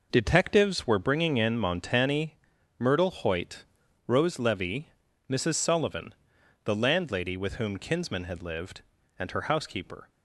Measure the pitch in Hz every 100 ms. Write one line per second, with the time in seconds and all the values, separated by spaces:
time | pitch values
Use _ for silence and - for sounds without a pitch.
0 | _ 131 107 170 - 208 202 180 - 208
1 | 139 147 165 131 113 117 92 87 - 123
2 | 131 147 156 _ _ _ _ _ 120 147
3 | 185 - 110 90 - - - _ _ _
4 | - 123 170 - 117 101 87 113 156 _
5 | _ _ - 131 165 151 - 170 127 85
6 | - - _ _ _ _ - 104 120 170
7 | 160 95 90 92 95 - 107 98 - 170
8 | 175 95 87 85 90 82 92 - _ _
9 | _ _ 92 101 - 151 - 101 85 90
10 | - _